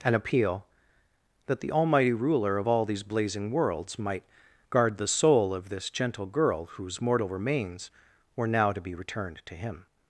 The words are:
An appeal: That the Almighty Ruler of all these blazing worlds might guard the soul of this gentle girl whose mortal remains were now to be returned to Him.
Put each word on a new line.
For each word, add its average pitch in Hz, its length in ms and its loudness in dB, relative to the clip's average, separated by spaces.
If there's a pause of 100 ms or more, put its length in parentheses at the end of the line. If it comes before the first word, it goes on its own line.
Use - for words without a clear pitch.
An 120 120 4
appeal: 104 500 0 (800)
That 135 140 -2
the 139 120 -6
Almighty 143 400 4
Ruler 113 440 0
of 101 120 0
all 117 180 4
these 101 180 -2
blazing 104 480 -2
worlds 117 480 -2
might 101 260 -4 (440)
guard 117 300 2
the 101 100 -2
soul 113 460 6
of 92 140 -8
this 98 220 -8
gentle 113 360 -4
girl 95 400 0
whose 92 340 -10
mortal 120 280 0
remains 95 640 -4 (460)
were 117 100 -2
now 110 260 4
to 95 80 -6
be 90 140 -8
returned 90 520 -8
to - 80 -14
Him. 87 320 -10 (240)